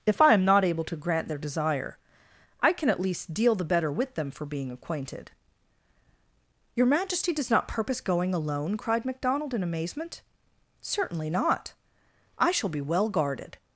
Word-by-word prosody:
If 215 +6 +3
I 310 - +10
am 190 -4 +4
not 195 0 +6
able 165 -2 0
to 170 - -5
grant 160 +1 -2
their 155 - -4
desire, 150 -1 -3 0.6
I - - +5
can 315 -6 0
at - - +2
least 185 -2 -3
deal 230 +5 +4
the 185 - -3
better 170 -2 +1
with 260 - -3
them 150 -4 -3
for 150 - -9
being 140 -3 -6
acquainted." 135 +2 -8 1.4
"Your 250 - +4
majesty 350 +5 +2
does 290 -5 -2
not 230 - +3
purpose 245 +3 -3
going 180 -2 0
alone?" 155 +3 -2
cried 225 +2 -1
MacDonald 260 +2 -2
in 220 -6 -1
amazement. 175 - -5 0.6
"Certainly 170 - -2
not. 180 +4 0 0.6
I 350 - +4
shall 230 - +1
be 150 -3 -4
well 175 +9 +1
guarded." 140 - -2
185 Hz, 170 wpm, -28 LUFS, 155-250 Hz, 1.4 s, I